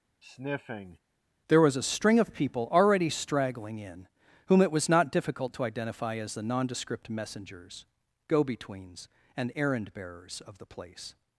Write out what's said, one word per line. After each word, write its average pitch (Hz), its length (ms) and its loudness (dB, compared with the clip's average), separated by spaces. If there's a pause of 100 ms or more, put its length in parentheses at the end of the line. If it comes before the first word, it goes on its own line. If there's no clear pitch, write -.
(1500)
There 160 140 6
was 139 140 4
a 127 80 -4
string 220 340 2
of - 160 2
people 127 380 -4
already 180 380 6
straggling 123 680 -4
in, 92 300 -14 (400)
whom 190 140 8
it 170 100 6
was 156 180 0
not 165 220 4
difficult 139 420 -2
to 139 100 -4
identify 113 540 -6
as 107 160 -8
the 113 100 -8
nondescript 123 680 -4
messengers, 101 760 -10 (440)
go 151 140 4
betweens, 95 680 -8 (280)
and 123 180 -4
errand 131 380 -2
bearers 90 480 -14
of 101 160 -18
the 92 100 -18
place. - 480 -16 (240)